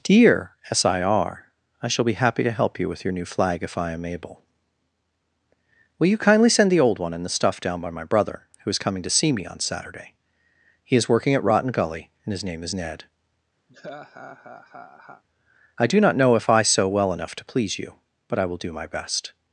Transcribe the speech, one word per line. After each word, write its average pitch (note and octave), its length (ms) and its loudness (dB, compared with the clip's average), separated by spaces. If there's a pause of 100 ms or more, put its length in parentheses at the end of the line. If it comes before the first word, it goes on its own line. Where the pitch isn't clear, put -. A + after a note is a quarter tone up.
DEAR F3+ 500 4 (180)
S - 120 -2
I F2+ 200 0
R, F#2 480 -2 (320)
I A#2+ 40 -6
shall A#2 180 -2
be A2+ 80 0
happy A#2 280 0
to A#2+ 100 0
help G#2 280 -4
you F2 100 -4
with F2 140 -10
your F#2 80 -4
new F2 140 -6
flag F2+ 360 -2
if - 160 -8
I E2+ 140 -4
am E2 120 -10
able. E2+ 380 -12 (1600)
Will E3 80 4
you G#3+ 100 2
kindly G#3+ 320 4
send G3+ 220 4
the F3+ 80 4
old A#2+ 180 4
one E2+ 160 -4
and E2+ 100 -6
the F2+ 60 -6
stuff - 320 -2
down F2 200 -4
by F2 100 -8
my E2 120 -10
brother, G2+ 440 -2 (160)
who - 60 -4
is G2 100 -4
coming F#2+ 240 -4
to F2+ 80 -6
see D#3+ 200 2
me G2+ 140 -4
on F2 140 -14
Saturday. - 560 -10 (680)
He - 120 0
is A2+ 140 2
working B2+ 260 2
at B2+ 80 -2
Rotten G#2+ 280 0
Gully, E2 380 -4 (160)
and A2 60 -6
his F#2 120 -6
name E2+ 200 -8
is F2 100 -8
Ned. E2+ 320 -8 (2750)
I - 120 4
do G3 120 4
not E3 160 4
know B2+ 200 6
if G#2+ 120 0
I A2 140 6
sew G2+ 260 2
well G2 240 2
enough E2 240 -8
to - 80 -16
please - 320 -4
you, - 180 -12 (340)
but A2+ 100 -2
I F#2+ 80 0
will F2 100 -6
do E2+ 160 -10
my D#2+ 140 -10
best. - 480 -8 (180)